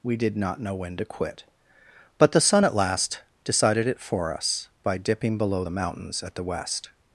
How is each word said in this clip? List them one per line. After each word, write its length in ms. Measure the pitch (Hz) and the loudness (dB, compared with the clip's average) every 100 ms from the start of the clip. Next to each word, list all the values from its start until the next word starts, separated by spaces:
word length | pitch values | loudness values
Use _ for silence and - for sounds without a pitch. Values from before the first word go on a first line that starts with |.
We 140 | 127 113 | -4 -2
did 180 | 113 | -2
not 240 | 104 95 - | 0 -4 -4
know 160 | 107 | -6
when 220 | 95 87 90 | -6 -8 -8
to 80 | |
quit; 380 | - - 80 - - _ _ _ - - - _ | -8 -6 -6 -6 -20 _ _ _ -20 -20 -20 _
but 140 | 151 | 6
the 100 | 170 | 6
sun 240 | - 202 | 6 6
at 120 | 175 | 4
last 460 | 104 95 92 - - _ _ | 4 2 2 -2 -6 _ _
decided 440 | - - 113 107 117 | -4 2 4 4 0
it 120 | - | -4
for 340 | - 101 80 | -4 -2 -2
us 360 | 73 - - - _ | -4 -4 -6 -10 _
by 140 | - 92 | -4 -2
dipping 400 | 101 110 117 107 | -2 0 -2 0
below 280 | 104 95 | 0 0
the 80 | 87 | -2
mountains 520 | 92 87 87 92 - | -2 -4 -6 -10 -10
at 140 | 87 - | -8 -8
the 80 | |
west. 460 | 90 87 - - - _ _ | -6 -6 -6 -10 -10 _ _